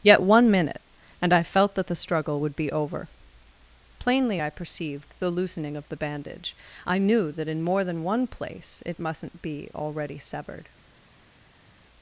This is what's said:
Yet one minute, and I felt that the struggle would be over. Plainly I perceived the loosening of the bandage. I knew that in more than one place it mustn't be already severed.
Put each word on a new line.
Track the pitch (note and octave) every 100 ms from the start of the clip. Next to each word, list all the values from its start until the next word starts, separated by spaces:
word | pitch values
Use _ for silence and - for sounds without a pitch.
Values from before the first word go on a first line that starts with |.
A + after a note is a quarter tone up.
Yet | G3+ G3+
one | F#3+ A3+ A#3+
minute, | F#3+ D#3 - - - - -
and | F3
I | E3+
felt | E3+ F#3+ G3+
that | G3 F3+
the |
struggle | E3+ - E3 D3+ D3
would | D3 C#3+
be | D3+
over. | D3+ D3 - E3+ - - - - - - - - -
Plainly | A#3+ C4 B3+ F#3
I | D3+
perceived | - E3+ - D#3+ C#3+ - -
the | F3+
loosening | F3 F3+ - D3 D3
of | -
the | D3+
bandage. | D3+ D3 C#3+ - E3+ - - - -
I | F#3
knew | G3 A#3 D#3+
that | D#3 D#3
in | D#3+
more | E3 G3
than | F3+ E3+
one | E3 A3+ B3+
place | - - - - - -
it | E3+
mustn't | E3 D#3+ - -
be | E3 D3 -
already | - D3+ D3+ D3 D3
severed. | - D3 - - D#3+ - - - - - - - - _ - - - -